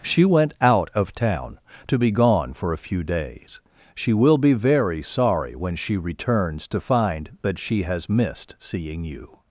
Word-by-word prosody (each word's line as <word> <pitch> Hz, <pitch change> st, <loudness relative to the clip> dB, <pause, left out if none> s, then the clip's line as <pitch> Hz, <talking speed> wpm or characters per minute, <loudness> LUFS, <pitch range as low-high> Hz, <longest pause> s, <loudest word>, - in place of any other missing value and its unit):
She 170 Hz, -, +4 dB
went 155 Hz, -4 st, +4 dB
out 120 Hz, -8 st, +4 dB
of 100 Hz, -4 st, -1 dB
town, 95 Hz, -, -3 dB, 0.3 s
to 135 Hz, -, +1 dB
be 120 Hz, -2 st, +2 dB
gone 105 Hz, -, +3 dB
for 85 Hz, +3 st, -4 dB
a -, -, -5 dB
few 90 Hz, +1 st, -5 dB
days. 80 Hz, -1 st, -7 dB, 0.3 s
She 115 Hz, -, -1 dB
will 135 Hz, +9 st, +6 dB
be 145 Hz, 0 st, +5 dB
very 120 Hz, -, +1 dB
sorry -, -, 0 dB
when 90 Hz, -1 st, -5 dB
she 100 Hz, +5 st, -3 dB
returns 85 Hz, -2 st, -3 dB
to -, -, -2 dB
find 105 Hz, -, -1 dB
that -, -, -3 dB
she 105 Hz, -4 st, -2 dB
has 90 Hz, 0 st, -5 dB
missed 115 Hz, +2 st, -2 dB
seeing 80 Hz, -2 st, -7 dB
you." 75 Hz, -4 st, -13 dB
100 Hz, 175 wpm, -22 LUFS, 85-120 Hz, 0.3 s, will